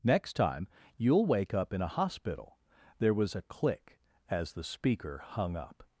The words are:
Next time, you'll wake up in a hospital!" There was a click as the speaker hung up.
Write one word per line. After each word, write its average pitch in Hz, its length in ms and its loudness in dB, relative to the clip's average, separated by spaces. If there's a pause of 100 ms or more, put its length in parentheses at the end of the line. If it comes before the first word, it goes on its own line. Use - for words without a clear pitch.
Next 127 300 2
time, 82 340 0 (300)
you'll 147 280 4
wake 107 280 2
up 95 200 -2
in 95 80 -2
a 90 60 0
hospital!" - 680 -4 (420)
There 110 140 4
was 104 220 0
a 95 80 -6
click - 560 -4 (300)
as 85 240 -4
the 80 100 -10
speaker 80 560 -4
hung 87 360 -6
up. 73 280 -12 (160)